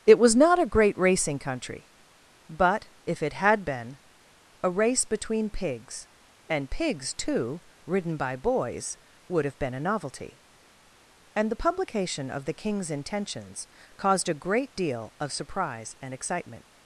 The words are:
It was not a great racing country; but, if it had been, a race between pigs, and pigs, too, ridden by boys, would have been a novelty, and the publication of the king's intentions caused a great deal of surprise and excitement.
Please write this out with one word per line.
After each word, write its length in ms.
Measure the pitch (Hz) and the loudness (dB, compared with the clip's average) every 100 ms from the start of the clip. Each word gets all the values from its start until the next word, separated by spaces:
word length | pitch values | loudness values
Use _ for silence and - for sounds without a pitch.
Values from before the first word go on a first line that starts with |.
It 120 | - 196 | 10 10
was 180 | 233 | 10
not 240 | 226 320 359 | 8 6 6
a 60 | |
great 320 | 277 220 208 - | 4 4 4 4
racing 420 | 185 185 - 139 | 4 4 0 -4
country; 520 | 143 127 - - - _ _ _ _ _ - | -6 -8 -8 -14 -16 _ _ _ _ _ -18
but, 400 | 160 180 214 - - | 2 2 2 -6 -12
if 160 | - - | -8 -4
it 120 | 147 | -4
had 300 | - 196 220 | 2 2 4
been, 360 | 160 127 117 139 _ _ _ _ _ _ | 0 -6 -10 -16 _ _ _ _ _ _
a 60 | 180 | -2
race 360 | 180 226 262 | 2 2 2
between 440 | - 220 - 220 214 | -2 -4 -2 -2 -2
pigs, 580 | - 175 120 110 - - _ _ _ - | -2 -4 -6 -10 -16 -16 _ _ _ -4
and 220 | 151 139 | -4 -2
pigs, 420 | - 320 165 135 | -2 0 -2 -6
too, 480 | - - 262 120 160 - _ | -6 -2 -2 -2 -6 -12 _
ridden 320 | - 190 170 151 | -4 -2 -2 -4
by 180 | 135 | -4
boys, 640 | 131 208 254 123 87 - - - _ - | -2 0 0 -2 -6 -10 -12 -18 _ -2
would 180 | 175 | -2
have 140 | 143 - | -2 -4
been 140 | 131 | -6
a 60 | 131 | -4
novelty, 640 | 165 220 139 - - - _ _ _ _ _ _ _ _ _ | -2 -2 -4 -12 -16 -16 _ _ _ _ _ _ _ _ _
and 160 | 208 214 | -2 -2
the 40 | |
publication 720 | 226 339 370 370 220 185 - 131 | 0 0 0 -4 -4 -4 -6 -6
of 160 | 139 | -6
the 80 | 139 | -8
king's 380 | 151 214 202 165 | -6 -4 -4 -4
intentions 760 | 143 139 208 202 120 98 - - - - | -6 -6 -6 -6 -10 -12 -16 -16 -20 -20
caused 320 | - 196 190 185 | -4 0 2 0
a 60 | |
great 420 | 151 175 220 277 | -4 -2 -2 -2
deal 380 | - 170 117 107 _ | -4 -4 -4 -8 _
of 120 | 147 | -8
surprise 640 | - - 202 165 117 110 - | -6 -8 -6 -4 -6 -12 -14
and 120 | 131 | -12
excitement. 520 | 131 - 175 - 117 - _ | -10 -4 -6 -6 -18 -20 _